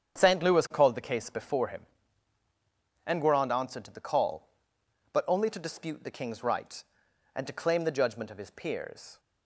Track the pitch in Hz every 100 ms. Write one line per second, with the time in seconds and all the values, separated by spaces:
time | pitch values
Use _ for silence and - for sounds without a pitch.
0 | _ - 190 185 175 170 - - 139 113
1 | - 120 - 107 - 143 113 - - _
2 | _ _ _ _ _ _ _ _ _ _
3 | - 170 147 143 131 123 131 127 - -
4 | - 143 110 78 _ _ _ _ _ _
5 | _ 151 - 185 220 196 160 - 160 156
6 | 127 - 127 110 120 95 - - - _
7 | _ _ _ - 135 - 165 170 160 139
8 | 123 110 110 101 98 - 165 104 - -
9 | - - _ _